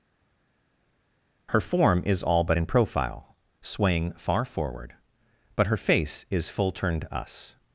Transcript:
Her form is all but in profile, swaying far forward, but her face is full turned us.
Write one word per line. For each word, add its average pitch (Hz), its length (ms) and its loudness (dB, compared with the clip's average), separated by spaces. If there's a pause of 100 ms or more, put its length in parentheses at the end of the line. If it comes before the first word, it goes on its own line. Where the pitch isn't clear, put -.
(1500)
Her 110 100 2
form 110 460 2
is 95 160 2
all 85 220 2
but 85 160 2
in 82 100 0
profile, 65 720 -2 (260)
swaying 87 520 0
far 98 300 -2
forward, 62 500 -6 (600)
but 98 140 2
her 107 80 2
face 98 520 0
is 87 220 -2
full 92 220 0
turned 82 400 -2
us. - 440 -8 (180)